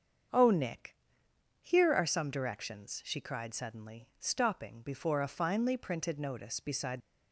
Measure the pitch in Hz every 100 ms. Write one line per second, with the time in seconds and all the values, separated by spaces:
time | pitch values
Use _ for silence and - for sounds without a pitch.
0 | _ _ _ 240 247 180 123 - - _
1 | _ _ _ _ _ _ - 349 349 -
2 | 165 175 147 135 127 101 - 104 101 -
3 | - 143 - 127 117 - 117 110 110 113
4 | 117 _ - - 240 - 107 117 117 135
5 | 165 147 139 - 170 208 240 254 - 170
6 | 170 147 143 120 120 - - 135 135 127
7 | _ _ _